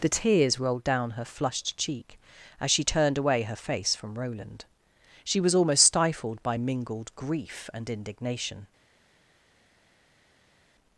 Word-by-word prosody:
The 160 - +2
tears 155 - +3
rolled 125 -2 -3
down 125 -4 -1
her 115 +1 -9
flushed 125 - -4
cheek, - - -6 0.4
as 140 0 0
she 155 - +5
turned 145 -2 +2
away 140 -4 +2
her 115 0 -7
face 115 -9 -1
from 105 +2 -12
Roland. 120 -5 -9 0.6
She 200 - +1
was 180 -1 +3
almost 155 -7 +7
stifled 155 -10 +3
by 120 -1 -2
mingled 120 -3 -5
grief 145 +2 -7
and 115 +1 -9
indignation. 105 0 -7
125 Hz, 130 wpm, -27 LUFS, 115-145 Hz, 0.6 s, almost